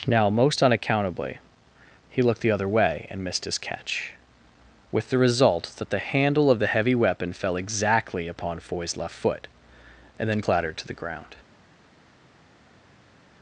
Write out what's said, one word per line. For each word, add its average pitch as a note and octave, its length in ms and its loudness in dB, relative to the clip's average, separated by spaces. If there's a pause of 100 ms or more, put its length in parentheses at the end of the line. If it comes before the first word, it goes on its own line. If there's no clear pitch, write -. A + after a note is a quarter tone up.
Now, A2+ 220 4
most B2 340 2
unaccountably, G#2 720 0 (720)
he B2+ 140 0
looked A#2+ 180 2
the A2+ 100 2
other G2 160 0
way G2 440 2
and F#2+ 120 -6
missed F2+ 220 -6
his - 140 -6
catch, - 540 -8 (800)
with A2 180 -4
the C3 100 2
result A#2+ 580 4
that - 140 -8
the G2+ 80 -2
handle C#3+ 520 2
of A2+ 100 4
the G#2 100 0
heavy A#2 260 2
weapon F#2 380 0
fell F2+ 240 -4
exactly G#2 720 -2
upon E2+ 320 -6
Foy's E2+ 360 -8
left E2 180 -8
foot - 340 -2 (720)
and A2 100 -2
then G#2+ 140 0
clattered E2+ 380 0
to - 100 -16
the - 60 -12
ground. D#2+ 400 -12 (2000)